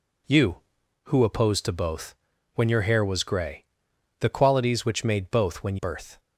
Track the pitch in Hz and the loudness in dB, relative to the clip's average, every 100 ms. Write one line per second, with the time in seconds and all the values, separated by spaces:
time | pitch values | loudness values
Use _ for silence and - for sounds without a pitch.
0 | _ _ - 151 110 - _ _ _ _ | _ _ 2 4 4 -2 _ _ _ _
1 | - 135 110 - 110 101 - 87 87 - | -2 2 2 2 0 2 -2 -4 -4 -4
2 | - _ _ _ _ - 117 117 101 113 | -12 _ _ _ _ -2 0 0 2 0
3 | 101 92 - 98 78 69 _ _ _ _ | 0 -2 -2 -4 -4 -10 _ _ _ _
4 | _ _ 123 - 139 135 123 117 117 107 | _ _ -4 2 4 4 0 -2 -4 -2
5 | 117 104 92 120 92 - 101 98 92 76 | -2 -2 0 0 0 -4 -8 -6 -6 -8
6 | - - _ | -14 -20 _